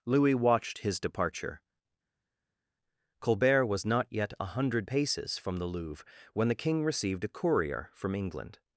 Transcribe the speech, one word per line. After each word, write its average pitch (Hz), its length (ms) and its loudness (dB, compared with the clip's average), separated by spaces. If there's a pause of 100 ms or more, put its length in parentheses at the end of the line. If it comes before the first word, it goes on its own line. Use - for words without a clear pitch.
Louis 139 300 4
watched 120 460 2
his 98 200 -2
departure. 82 640 -4 (1600)
Colbert 127 480 4
was 101 180 -2
not 117 260 2
yet 104 280 -4
a 101 60 -6
hundred 113 420 -2
paces - 500 -2
from 92 220 -4
the 87 80 -2
Louvre 85 400 -6 (280)
when 113 160 2
the 117 120 0
king 160 220 0
received 98 400 -2
a 107 60 -4
courier 82 640 0
from 95 200 -4
England. 90 460 -6 (160)